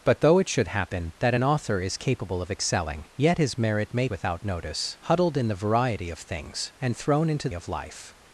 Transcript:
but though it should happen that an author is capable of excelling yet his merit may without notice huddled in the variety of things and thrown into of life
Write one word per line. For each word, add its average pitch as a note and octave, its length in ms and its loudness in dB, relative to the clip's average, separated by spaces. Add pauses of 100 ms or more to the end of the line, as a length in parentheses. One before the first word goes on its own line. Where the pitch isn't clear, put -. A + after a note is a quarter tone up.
but B2 180 4
though D#3+ 180 8
it F#3 100 0
should G#2 200 0
happen F2 500 -4
that B2 160 2
an B2 100 2
author C3 380 2
is F#2+ 160 -4
capable F#2+ 440 -2
of F2+ 80 -6
excelling D#2+ 680 -2
yet D#3 200 4
his C#3+ 200 0
merit G#2+ 360 0
may B2 140 0
without F#2+ 360 -4
notice E2 580 -4
huddled E3+ 340 2
in B2+ 100 2
the G2+ 160 -2
variety G#2+ 480 0
of E2 80 -8
things - 640 -10
and B2 160 -2
thrown D#3 340 2
into D3 240 -2
of E2+ 160 -8
life D#2 460 -8 (180)